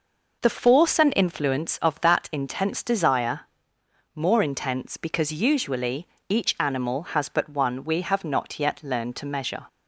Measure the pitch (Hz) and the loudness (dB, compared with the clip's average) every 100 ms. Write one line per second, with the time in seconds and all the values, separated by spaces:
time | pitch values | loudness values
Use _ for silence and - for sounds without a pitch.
0 | _ _ _ _ 233 - 247 262 320 - | _ _ _ _ -2 2 6 6 6 4
1 | 302 - 180 - 143 135 165 - 165 - | 4 4 0 0 0 0 -4 0 -2 2
2 | 170 175 - 147 139 - 196 175 - 226 | 2 2 0 -6 -4 -2 -2 -2 -2 0
3 | 165 131 120 147 - _ _ _ _ _ | 2 2 0 -4 -10 _ _ _ _ _
4 | _ 151 165 226 156 139 135 127 - - | _ -2 2 2 2 -2 -4 -4 -6 -10
5 | 165 - 151 151 233 294 - 127 123 135 | -6 -2 -2 0 2 2 0 -2 -2 -4
6 | - _ _ 220 - - 147 131 123 131 | -10 _ _ -2 -2 -2 -2 0 -2 -4
7 | 170 156 139 - - 143 131 127 143 160 | -2 -2 0 -2 -2 0 0 -2 -2 -2
8 | 180 196 160 139 - - 147 - 143 123 | 0 -2 0 -2 -2 -2 -2 -2 -4 -4
9 | 117 123 143 143 131 - 131 _ | -4 -8 -6 -6 -6 -8 -12 _